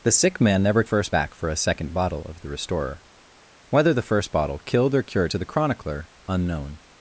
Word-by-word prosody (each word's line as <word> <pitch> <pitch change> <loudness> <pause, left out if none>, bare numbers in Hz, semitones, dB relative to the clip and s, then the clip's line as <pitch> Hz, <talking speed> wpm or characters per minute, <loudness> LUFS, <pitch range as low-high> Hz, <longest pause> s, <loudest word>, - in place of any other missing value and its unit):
The 115 - +3
sick 180 - +5
man 100 -5 +5
never 105 +3 +4
first 105 -2 -1
back - - +1
for 85 - -5
a 75 - -3
second 85 - -1
bottle 90 -4 -2
of 80 +2 -15
the - - -14
"Restorer." 70 +1 -5 0.7
Whether 155 +4 +5
the 120 - 0
first 105 -3 -1
bottle 70 -2 -1
killed 130 +3 +1
or 130 - +2
cured 90 -5 -1
to 105 - -2
the 95 - -6
chronicler, 85 - -3 0.2
unknown. 85 -6 -4
95 Hz, 205 wpm, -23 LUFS, 80-120 Hz, 0.7 s, sick